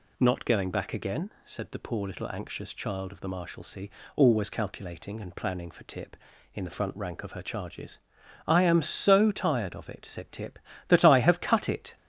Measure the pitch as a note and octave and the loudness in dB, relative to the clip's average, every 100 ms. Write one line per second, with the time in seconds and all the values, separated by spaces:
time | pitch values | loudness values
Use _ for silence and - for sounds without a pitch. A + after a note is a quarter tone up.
0 | _ _ B2 - - G#2+ F#2+ G2 - G#2+ | _ _ 2 4 0 0 2 -2 -4 -6
1 | G2 A2+ G3 - - - G#2 - - A2 | -4 -4 -6 -10 -12 -10 -8 -10 -6 -4
2 | G2 F#2+ A2 F#2+ A2 - G#2+ - A#2+ F#2+ | -4 -6 -6 -6 -8 -10 -10 -8 -6 -6
3 | F#2+ F#2 F#2+ F#2 F2 - - G2 G2 - | -6 -8 -6 -6 -8 -10 -12 -10 -12 -14
4 | - - C3 A2 G2+ - G#2 - F#2+ E2+ | -10 4 6 6 0 -2 -4 -4 -10 -10
5 | - A2 G2 - G#2 F#2 E2+ - - F#2 | -10 -8 -8 -6 -4 -4 -8 -12 -12 -12
6 | - - - - _ - F2+ - G2+ G2 | -12 -16 -20 -20 _ -8 -6 -4 -4 -4
7 | F#2+ E2+ - F2+ - G#2+ F2+ - F2+ - | -6 -6 -10 -10 -8 -8 -8 -10 -14 -16
8 | _ _ - - - E3+ F3+ E3+ D3 - | _ _ -20 -12 0 4 6 4 2 0
9 | - G3 G#3+ - F3 C3 G2 F2 - - | 4 6 6 2 0 0 -2 -6 -12 -14
10 | - - F#2 - G#2+ - - - - F3 | -10 -10 -10 -10 -10 -12 -20 -20 2 8
11 | E3 C3 B2 E3+ - A3 - G2 - - | 8 8 6 2 2 2 2 -2 -6 -18